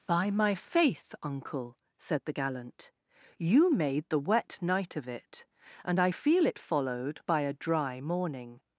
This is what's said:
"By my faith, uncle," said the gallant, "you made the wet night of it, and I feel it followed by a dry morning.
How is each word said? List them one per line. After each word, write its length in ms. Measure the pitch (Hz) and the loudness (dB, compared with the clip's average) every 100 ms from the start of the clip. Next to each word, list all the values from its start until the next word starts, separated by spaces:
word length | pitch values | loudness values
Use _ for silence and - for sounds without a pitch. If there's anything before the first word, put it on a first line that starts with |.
| - | 0
"By 220 | 170 202 | 0 0
my 240 | 202 208 | 2 0
faith, 580 | 196 - 339 311 156 _ - | 0 0 2 4 2 _ -10
uncle," 540 | 151 139 - 147 120 _ _ _ | -6 -6 -6 -6 -6 _ _ _
said 280 | - 147 | -4 -4
the 80 | - | -4
gallant, 600 | 143 135 127 120 - - _ _ _ - _ | -4 -4 -6 -12 -16 -20 _ _ _ -20 _
"you 340 | 165 247 359 | 4 6 6
made 360 | 233 147 139 - | 4 2 0 0
the 100 | 151 | -2
wet 380 | 147 220 - - | 2 0 0 -6
night 340 | 175 185 185 156 | -2 0 -2 -8
of 120 | 123 | -6
it, 380 | 120 _ - - _ - - | -10 _ -18 -18 _ -20 -10
and 160 | - 180 | -2 2
I 120 | 180 | 2
feel 380 | 180 285 349 | 2 2 2
it 140 | 262 - | 2 -4
followed 640 | - 151 131 123 131 156 | -2 -2 0 -4 -6 -6
by 160 | - 156 | 0 0
a 120 | 143 | 0
dry 480 | 139 160 160 139 127 | -4 -2 0 -2 -6
morning. 600 | 143 180 180 131 120 123 _ | -4 -2 -2 -6 -12 -18 _